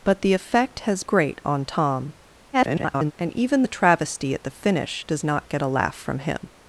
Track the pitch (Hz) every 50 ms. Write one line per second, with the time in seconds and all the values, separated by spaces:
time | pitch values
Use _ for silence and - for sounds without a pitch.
0 | - 196 190 190 - 196 190 185 - - - 240 254 262 - - - 226 202 180
1 | - - - 190 156 135 - - - - 147 139 139 - - - 156 143 135 131
2 | 127 147 - - - - - - - - - 262 - - 139 - - - - 135
3 | 151 151 - - 175 165 - - 240 254 294 269 262 - - - - 175 170 -
4 | 156 - - - - 135 135 - - 135 - - - 208 190 147 131 - - -
5 | - - 160 147 - 151 147 135 - - - 143 139 135 135 131 - - - -
6 | - - 139 135 139 165 143 - - - - - -